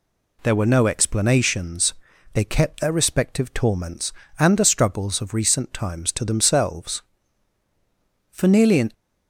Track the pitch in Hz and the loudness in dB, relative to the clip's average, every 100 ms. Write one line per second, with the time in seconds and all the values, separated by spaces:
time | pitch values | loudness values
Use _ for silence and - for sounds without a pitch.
0 | _ _ _ _ 120 107 110 131 110 - | _ _ _ _ 0 2 4 4 2 0
1 | - 104 104 131 117 104 87 85 - - | -2 0 2 2 2 -4 -8 -4 -4 -4
2 | _ _ - 110 104 - 156 - 151 165 | _ _ -6 -4 0 0 0 0 -4 -2
3 | - - 120 - 127 - 120 92 85 85 | -2 -2 -4 -6 -6 -2 -2 -2 -6 -10
4 | - - - - 156 208 196 - 110 104 | -12 -12 -20 0 2 4 2 2 0 0
5 | 101 - 101 110 107 - 123 - 92 82 | -6 -6 -6 -4 -2 -2 -4 -8 -8 -6
6 | 82 - 107 110 - 147 98 82 - - | -8 -6 -4 0 2 2 0 -6 -12 -12
7 | _ _ _ _ _ _ _ _ _ _ | _ _ _ _ _ _ _ _ _ _
8 | _ _ _ - 185 202 226 170 113 _ | _ _ _ -2 4 4 4 2 0 _
9 | _ _ | _ _